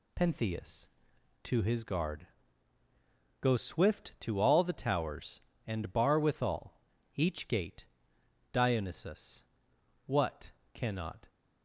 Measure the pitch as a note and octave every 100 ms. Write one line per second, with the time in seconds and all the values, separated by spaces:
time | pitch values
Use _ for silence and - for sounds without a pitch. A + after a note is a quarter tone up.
0 | _ - F3 - G#2+ E2+ - - - _
1 | _ _ _ _ - A#2+ G2+ A#2 G#2+ F2+
2 | D#2 D2+ - _ _ _ _ _ _ _
3 | _ _ _ _ C3 B2 - - G3 -
4 | - - - G2 A2 D#3 F3 - A#2+ F2+
5 | D#2+ D2+ - - _ _ - A2 G#2 A#2
6 | B2+ D3+ D3+ - G#2+ D#2 - _ _ _
7 | _ - E3+ - - A2 E2 - - _
8 | _ _ _ _ _ B2 B2 A#2 F#2+ -
9 | F2+ D2+ - - _ _ _ _ _ _
10 | - C#3+ B2+ - - _ _ - A#2 G2
11 | D#2+ - - _ _ _